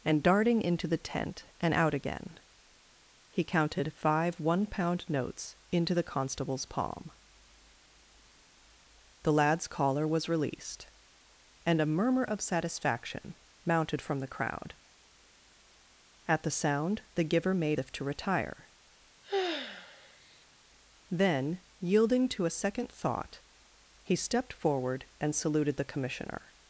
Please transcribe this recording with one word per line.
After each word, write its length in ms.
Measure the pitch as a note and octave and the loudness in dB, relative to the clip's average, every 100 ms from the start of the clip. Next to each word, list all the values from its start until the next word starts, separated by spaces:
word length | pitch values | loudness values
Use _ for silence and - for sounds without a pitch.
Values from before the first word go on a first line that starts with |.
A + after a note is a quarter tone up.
And 200 | D#3+ D#3 | 2 4
darting 380 | F3 G3 A3 A3+ | 6 6 4 2
into 260 | - F3 D#3+ | 2 0 0
the 100 | E3 | -2
tent 480 | - - - - - - | -2 -4 -6 -8 -18 -2
and 140 | E3+ | 2
out 200 | D#3+ D#3+ | 4 2
again, 460 | D3 - - - - - - - - - - - - - | 0 -4 -8 -10 -18 -20 -20 -20 -20 -20 -20 -20 -20 -6
he 140 | - | -4
counted 500 | D#3+ E3+ D3+ - - | 0 2 2 0 -4
five 440 | - D#3 D#3 E3+ E3+ | -2 0 2 0 0
one 260 | D3+ F3 | 0 0
pound 400 | G#3 - F3 F3 - | 0 0 0 -2 0
notes 480 | C#3+ B2 - - - - | -2 -2 -6 -12 -14 -2
into 220 | F3 E3+ | 0 2
the 100 | F3 | 0
constable's 640 | - C#3 C3 - C3+ C3 | 0 -2 -4 -4 -4 -4
palm. 460 | - - G2+ - - - - - - - - - - - - - - - - - - - - - - - | -4 -4 -4 -6 -12 -18 -20 -20 -20 -20 -20 -20 -20 -20 -20 -20 -20 -20 -20 -20 -20 -20 -20 -20 -20 -4
The 80 | D#3+ | 2
lad's 360 | D3+ D3 E3 - | 4 4 2 -2
collar 400 | - C#3 C#3 D#3 | 0 2 2 2
was 200 | D#3+ D#3+ | 0 0
released; 600 | E3 C#3+ - - - - - - - - - - - E3+ | 0 -2 -4 -12 -14 -16 -20 -20 -20 -20 -20 -20 -6 0
and 120 | E3 | 2
a 60 | |
murmur 380 | D#3 D#3 A#3+ B3+ | 2 2 2 2
of 180 | B3+ G#3 | 0 -2
satisfaction 920 | - E3+ E3 - C#3+ A#2+ - - - - - - | 0 0 -2 -2 -2 -2 -6 -10 -12 -16 -20 -8
mounted 380 | - E3 D#3 D3 | 0 2 2 -4
from 180 | - C#3 | -2 -4
the 80 | C3 | -4
crowd. 460 | - B2 - - - - - - - - - - - - - - - - - - | -4 -4 -4 -12 -16 -20 -20 -20 -20 -20 -20 -20 -20 -20 -20 -20 -20 -20 -14 -2
At 140 | D#3+ | 0
the 100 | D#3+ | 0
sound 520 | - D3+ C#3+ D#3+ G#3+ - | 0 0 0 0 -4 -4
the 100 | - | -2
giver 300 | D#3 E3 F#3+ | 2 2 2
made 260 | F#3+ D3+ D3 | 0 0 0
if 140 | C3 | -4
to 120 | - | -6
retire. 640 | C3+ D3 - F3 - - - - - - - - - G4 F#4 D4+ A#3+ G3 - - - - - - - - - - - - - | -6 -4 -2 -2 -2 -10 -18 -20 -20 -20 -20 -20 -4 -2 0 -4 -8 -14 -18 -20 -20 -20 -20 -20 -20 -20 -20 -20 -20 -20 -6
Then, 480 | E3+ G3 C#3 C#3 F3+ - - | 2 4 4 0 -4 -10 -8
yielding 480 | F3 G#3 A3+ B3+ B3+ | 2 4 6 4 2
to 140 | - | 0
a 60 | E3+ | -2
second 400 | - G3+ - A#3+ | 0 -2 -4 -8
thought, 500 | - C#3+ A2 - - - - - - - - | -4 -2 -2 -6 -16 -20 -20 -20 -20 -20 -20
he 140 | - F3+ | -2 -2
stepped 360 | - A#3+ - | 0 -2 -2
forward 520 | - D#3+ C#3 B2+ C3 - - | -2 0 2 0 -4 -8 -4
and 140 | D3+ | -2
saluted 420 | D3 D#3+ D3+ D3 C#3 | 0 2 2 2 0
the 80 | |
Commissioner. 680 | C#3 C#3+ B2+ - - - - - | -4 -4 -4 -6 -8 -10 -14 -20